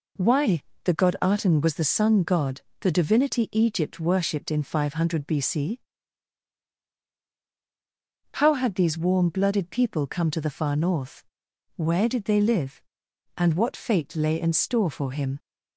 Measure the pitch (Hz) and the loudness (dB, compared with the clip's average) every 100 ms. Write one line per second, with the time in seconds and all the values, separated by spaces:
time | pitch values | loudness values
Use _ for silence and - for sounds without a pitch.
0 | _ - 185 269 294 170 - - - 160 | _ -2 2 4 2 0 -4 -6 -2 2
1 | 185 175 185 202 190 156 160 156 156 - | 2 2 0 0 2 2 2 -2 -4 0
2 | 214 214 170 175 139 131 _ _ 190 170 | 2 2 2 0 0 -6 _ _ 0 0
3 | 160 226 277 - 226 220 226 - 156 - | 2 2 2 -2 -2 0 0 0 -6 -2
4 | 160 185 165 147 - 151 143 156 147 151 | 0 0 0 -6 -2 -4 0 -2 -2 0
5 | 165 160 143 151 - - 143 240 _ _ | 0 -2 -2 -2 -2 -2 -4 -6 _ _
6 | _ _ _ _ _ _ _ _ _ _ | _ _ _ _ _ _ _ _ _ _
7 | _ _ _ _ _ _ _ _ _ _ | _ _ _ _ _ _ _ _ _ _
8 | _ _ _ - 302 277 247 185 170 160 | _ _ _ 0 2 2 -2 0 0 0
9 | 175 185 175 190 196 202 175 - 247 156 | 0 2 2 2 0 0 -4 -2 -2 0
10 | 139 - 165 156 147 - 147 143 170 165 | -4 -2 -2 0 -4 -2 -2 0 0 -2
11 | 131 - _ _ _ _ _ - 160 170 | -6 -14 _ _ _ _ _ -6 -2 0
12 | 226 247 202 208 208 220 135 - _ _ | 0 -2 0 0 2 0 -2 -10 _ _
13 | _ _ _ - 175 160 233 - - 196 | _ _ _ 0 0 2 -2 -4 -2 0
14 | 143 160 156 160 165 165 - 240 180 - | 0 -2 0 0 0 -2 -2 0 0 -2
15 | 135 143 135 139 _ _ _ | -6 -4 -4 -6 _ _ _